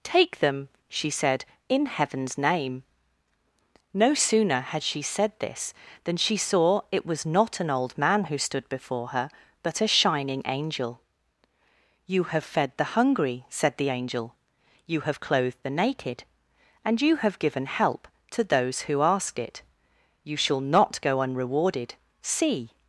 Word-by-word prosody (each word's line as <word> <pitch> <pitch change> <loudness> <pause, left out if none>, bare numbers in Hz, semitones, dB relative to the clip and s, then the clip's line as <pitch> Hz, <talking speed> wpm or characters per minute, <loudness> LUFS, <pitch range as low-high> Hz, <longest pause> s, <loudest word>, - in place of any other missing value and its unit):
"Take 355 0 +4
them," 140 -1 +1 0.2
she 155 - -2
said, 140 -3 +1 0.2
"in 270 +3 +3
heaven's 135 - -3
name." 140 -4 0 1.1
No 225 +8 +5
sooner 220 - +4
had 145 +4 -5
she 150 - -1
said 205 +9 -1
this - - -5 0.3
than 170 0 -1
she 210 +5 +3
saw 185 0 +4
it - - -1
was 165 -1 -3
not 200 +8 +2
an 175 -4 -2
old 130 -2 -2
man 195 +8 +3
who 150 -5 -4
stood 135 0 -3
before 125 -2 -6
her, 125 +1 -3 0.3
but 170 +5 -2
a 220 - +3
shining 135 -8 +4
angel. 130 -4 -4 1.0
"You 185 -1 +1
have 155 -2 -2
fed 135 -3 -1
the 150 - -1
hungry," 150 - +2
said 155 -2 0
the 140 -1 0
angel, 125 -2 -5 0.5
"you 160 -3 -2
have 150 0 -3
clothed 125 -3 0
the 135 - -4
naked, 235 - -2 0.6
and 230 +3 +1
you 315 +1 +5
have 210 - -1
given 135 -3 0
help - - 0 0.2
to 235 - 0
those 130 - +1
who 145 -1 -1
asked 185 0 +2
it. 120 - -7 0.6
You 150 0 -7
shall 145 -2 +2
not 170 +10 +4
go 135 -3 +1
unrewarded. 130 +2 -1 0.3
See!" 245 - 0
150 Hz, 155 wpm, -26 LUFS, 130-195 Hz, 1.1 s, No